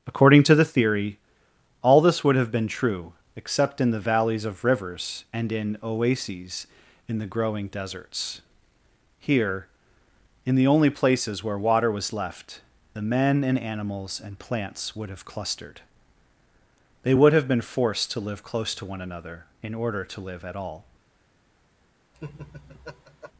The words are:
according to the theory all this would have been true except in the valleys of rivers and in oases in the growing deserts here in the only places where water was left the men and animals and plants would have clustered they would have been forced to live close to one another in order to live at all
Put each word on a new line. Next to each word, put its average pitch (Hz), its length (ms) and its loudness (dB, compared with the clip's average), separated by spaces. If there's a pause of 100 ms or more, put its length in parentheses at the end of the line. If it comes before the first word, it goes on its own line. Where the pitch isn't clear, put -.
according 139 360 8
to 156 120 8
the 156 100 6
theory 104 520 0 (680)
all 135 180 8
this 170 220 2
would 139 120 4
have 123 160 0
been 110 160 0
true 95 460 -4 (220)
except - 440 -2
in 123 120 2
the 110 80 -2
valleys 113 460 0
of 104 200 -8
rivers 101 680 -2
and 117 180 -4
in 107 300 -4
oases 113 880 -4 (400)
in 113 120 -4
the 107 80 -8
growing 107 400 -4
deserts 92 760 -10 (760)
here 104 480 0 (760)
in 131 100 0
the 131 120 4
only 147 220 6
places 127 540 0
where 104 140 -4
water 113 340 2
was 104 220 -6
left - 480 -10 (320)
the 107 80 -8
men 135 420 0
and 131 140 0
animals 104 680 -8
and 101 160 -16
plants - 560 -8
would 107 140 -10
have 95 140 -14
clustered - 580 -10 (1200)
they 131 100 4
would 143 220 8
have 147 140 2
been 123 140 0
forced 113 520 -4
to 120 60 -6
live 101 240 -8
close 110 320 -6
to - 100 -12
one 95 160 -12
another 85 440 -12 (160)
in 110 140 -10
order 110 300 -6
to - 160 -14
live 92 220 -12
at 90 120 -12
all 92 340 -12 (2500)